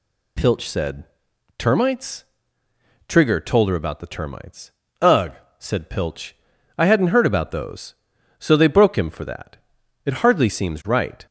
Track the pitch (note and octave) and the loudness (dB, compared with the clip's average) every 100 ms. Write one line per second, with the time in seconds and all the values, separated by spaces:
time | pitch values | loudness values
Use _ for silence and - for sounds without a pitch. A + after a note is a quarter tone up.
0 | _ _ _ - B2+ A2+ - F#2 D2 C#2 | _ _ _ -2 0 0 -4 -4 -4 -8
1 | - _ _ _ _ - A#2 D3 C4 C4 | -16 _ _ _ _ -4 0 2 0 -4
2 | - - _ _ _ _ _ _ _ _ | -10 -16 _ _ _ _ _ _ _ _
3 | _ E3 C3 F2 - A#2+ G2+ F2 D2+ D2 | _ 2 4 0 0 2 2 0 -4 -8
4 | - - D2+ B1 F2 - - _ _ _ | -12 -10 -10 -10 -16 -20 -20 _ _ _
5 | F3+ C3 E2+ - _ _ - F#2+ D#2+ - | 4 4 0 -12 _ _ -8 -6 -4 -4
6 | E2+ - - _ _ _ _ - E3+ G#3 | -4 -6 -18 _ _ _ _ -2 2 2
7 | F3+ A#3 F3+ F#2+ D#2 E2 G#1 G1+ - _ | 2 2 2 0 -2 -6 -8 -12 -16 _
8 | _ _ _ _ - D3+ D#3 F3 G3+ D#3 | _ _ _ _ 2 4 6 6 4 2
9 | D#2+ - C#2+ - - - _ _ _ _ | -4 -6 -12 -12 -16 -20 _ _ _ _
10 | - C3 A#3+ G3 A2+ - F#2 D2+ G2+ A#2+ | -8 2 2 4 0 0 -6 -6 -2 -2
11 | E2+ - - | -2 -10 -20